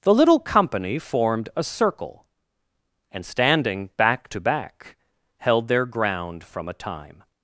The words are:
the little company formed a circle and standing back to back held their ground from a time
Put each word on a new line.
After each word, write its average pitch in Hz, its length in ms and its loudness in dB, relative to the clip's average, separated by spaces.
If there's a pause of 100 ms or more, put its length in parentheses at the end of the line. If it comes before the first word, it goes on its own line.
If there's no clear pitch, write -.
the 196 120 6
little 311 240 6
company 117 580 0
formed 113 580 -2
a 165 80 -2
circle - 640 -4 (840)
and 92 120 -10
standing 120 760 0
back 113 320 0
to 101 100 -8
back 123 560 -6 (420)
held 117 300 0
their 123 160 0
ground 95 580 -4
from 87 280 -10
a 87 40 -10
time 80 500 -14 (200)